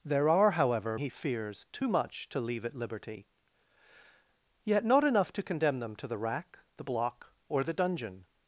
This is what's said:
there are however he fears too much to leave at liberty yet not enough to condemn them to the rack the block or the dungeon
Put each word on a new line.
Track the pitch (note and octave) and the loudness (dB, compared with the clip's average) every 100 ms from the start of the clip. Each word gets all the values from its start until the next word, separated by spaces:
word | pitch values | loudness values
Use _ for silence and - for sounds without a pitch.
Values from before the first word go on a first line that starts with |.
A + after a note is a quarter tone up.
there | D3 C#3+ D3 | 0 2 4
are | E3+ G#3 | 6 6
however | E3 C3 A#2 G#2+ A2+ | 6 2 2 -2 -4
he | C#3 | -6
fears | - C#3+ A#2+ G#2+ G2+ - | -4 -4 -2 -4 -10 -14
too | - C4+ | -6 0
much | F3 A#2+ - - | 0 -2 -8 -6
to | C#3 | -4
leave | A#2 A#2 | -4 -4
at | A#2 | -6
liberty | A#2+ A#2 A2 - A2 - _ _ _ _ _ _ - - _ _ _ _ _ | -6 -8 -8 -10 -14 -16 _ _ _ _ _ _ -20 -20 _ _ _ _ _
yet | - G#3 | 0 2
not | A3 C4+ | 6 4
enough | D4 A3 F3+ | 6 4 2
to | - | -4
condemn | - E3 D#3 C3+ | -6 0 2 0
them | A#2 G#2+ | -6 -8
to | A2+ | -8
the | A2 | -4
rack | A2+ C3 - - _ - | -2 -4 -8 -20 _ -14
the | |
block | C3+ A#2+ A#2+ - - _ _ | -4 -2 -2 -6 -20 _ _
or | C#3+ | -2
the | C3+ | 0
dungeon | D#3+ F3+ E3+ A2+ F#2 F#2 _ | 0 0 0 -6 -10 -20 _